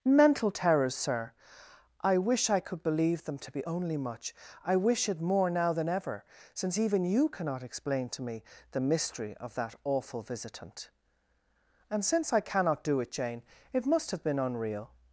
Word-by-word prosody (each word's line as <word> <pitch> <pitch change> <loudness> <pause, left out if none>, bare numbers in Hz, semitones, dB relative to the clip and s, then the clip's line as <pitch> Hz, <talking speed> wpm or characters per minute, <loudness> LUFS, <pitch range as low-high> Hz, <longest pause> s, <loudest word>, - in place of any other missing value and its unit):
"Mental 280 -4 +7
terrors, 155 -9 +3
sir! 115 -1 -2 0.7
I 190 0 +4
wish 225 +5 +3
I 200 -2 +5
could 180 -2 -9
believe 160 0 +1
them 150 -3 -5
to 135 - -12
be 135 0 -5
only 170 -1 -2
much: 120 -4 -6 0.3
I 185 +2 +3
wish 220 +3 +3
it 180 -5 -2
more 185 +1 +3
now 170 -1 +2
than 165 0 -1
ever; 175 - -3 0.3
since 185 0 -1
even 210 -4 +2
you 220 - +4
cannot 145 - -5
explain 130 0 -3
to 130 - -6
me 115 -3 -7 0.3
the 135 - -2
mystery 130 -7 0
of 120 -3 -11
that 115 -2 -4
awful 135 -4 -2
visitant." 120 0 -10 1.0
"And 210 -1 0
since 330 +6 +2
I 225 - +6
cannot 190 -7 +1
do 145 -4 +2
it, 120 - -6
Jane, 120 -3 -4 0.3
it 255 -1 0
must 325 +3 +2
have 190 -4 -5
been 145 -3 0
unreal." 115 - -3
165 Hz, 180 wpm, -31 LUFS, 130-195 Hz, 1.0 s, Mental